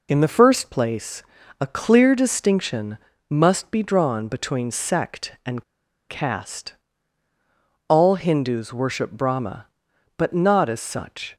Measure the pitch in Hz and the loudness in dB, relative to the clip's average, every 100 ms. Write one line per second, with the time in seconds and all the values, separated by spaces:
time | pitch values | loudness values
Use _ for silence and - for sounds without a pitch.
0 | _ 143 151 - 247 254 - - 117 113 | _ 0 2 6 6 6 -4 -4 -2 -4
1 | - - _ _ - - 139 - - 233 | -10 -16 _ _ -20 -10 -8 -6 4 6
2 | 254 254 262 - 208 190 - 113 104 107 | 6 4 0 0 0 0 -2 -6 -8 -12
3 | _ _ _ 147 170 190 - 220 202 190 | _ _ _ 2 4 2 -4 -6 0 0
4 | 151 110 107 - - 131 120 - - 170 | 0 -2 -6 -8 -4 -4 -4 -6 -4 -4
5 | 131 - - - - 123 _ _ _ _ | -4 -10 -14 -12 -10 -10 _ _ _ _
6 | _ - 143 101 - - - _ _ _ | _ -6 -6 -6 -10 -16 -16 _ _ _
7 | _ _ _ _ _ _ _ _ _ 156 | _ _ _ _ _ _ _ _ _ 4
8 | 180 185 165 151 127 117 110 120 131 - | 6 2 0 0 0 -4 -6 -6 -4 -4
9 | 110 110 135 131 107 78 - _ _ _ | -6 -2 -2 -2 -6 -10 -18 _ _ _
10 | _ - 170 175 190 202 135 113 - 113 | _ -6 -2 0 2 2 0 -4 -8 -10
11 | - - - | -10 -16 -18